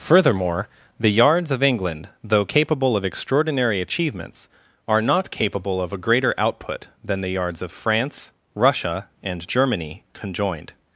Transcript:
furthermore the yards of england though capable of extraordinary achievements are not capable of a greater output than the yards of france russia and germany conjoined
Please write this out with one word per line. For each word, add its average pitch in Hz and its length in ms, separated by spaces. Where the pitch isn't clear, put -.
furthermore 101 640
the 110 120
yards 143 400
of 123 100
england 95 480
though 104 200
capable 135 540
of 98 80
extraordinary 131 760
achievements 98 720
are 110 140
not 151 280
capable 98 500
of 90 140
a 98 40
greater 117 420
output - 480
than 98 180
the 92 80
yards 90 320
of 87 100
france 113 600
russia 104 500
and 87 260
germany 101 560
conjoined 92 600